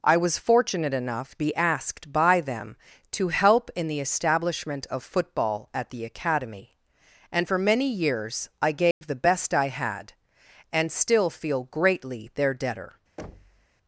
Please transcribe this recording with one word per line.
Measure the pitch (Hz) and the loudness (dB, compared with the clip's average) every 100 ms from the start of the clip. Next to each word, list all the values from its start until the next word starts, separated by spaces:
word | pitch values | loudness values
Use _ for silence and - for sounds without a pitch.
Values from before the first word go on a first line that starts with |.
I | - 170 | 4 4
was | 170 - | 2 -2
fortunate | - 233 240 175 151 | 4 4 4 -2 -2
enough | 131 123 117 135 - | -2 -2 -4 -8 -4
be | 151 | -2
asked | - 170 143 - - 147 | 0 0 0 -4 -12 -4
by | 151 165 180 | 2 4 4
them | 139 113 110 113 - - _ | 0 -8 -10 -16 -20 -20 _
to | - 180 | -4 -2
help | 151 196 233 - | 4 6 6 2
in | - 160 | -6 -4
the | 147 | -4
establishment | 139 - 165 160 170 160 - 143 - | -4 -2 2 2 0 -4 -6 -8 -6
of | 127 | -8
football | - 185 170 - 110 104 - | -2 -2 -2 -2 0 -2 -6
at | 131 120 | -8 -8
the | 123 | -8
Academy | 113 - 170 151 120 101 107 _ _ _ _ _ _ | -10 -6 -2 0 -2 -14 -18 _ _ _ _ _ _
and | 170 170 | -4 0
for | 185 | 0
many | 196 226 277 | 2 2 0
years | 208 156 117 110 - - _ | 0 0 0 -4 -8 -12 _
I | 151 | -2
gave | 151 170 - - | 2 2 2 -6
the | |
best | 131 170 180 - | 0 0 0 0
I | 156 139 | 0 0
had | 127 120 98 98 _ _ _ _ - _ | -2 -6 -6 -14 _ _ _ _ -20 _
and | 160 160 | -2 -2
still | - - 226 175 | -4 2 4 2
feel | - 156 135 | -2 -4 -4
greatly | 127 156 175 185 131 120 107 | -4 2 2 2 -6 -10 -10
their | - 143 | -2 -2
debtor. | 127 131 104 90 _ _ - - - _ _ _ _ | 0 -6 -6 -12 _ _ -16 -16 -18 _ _ _ _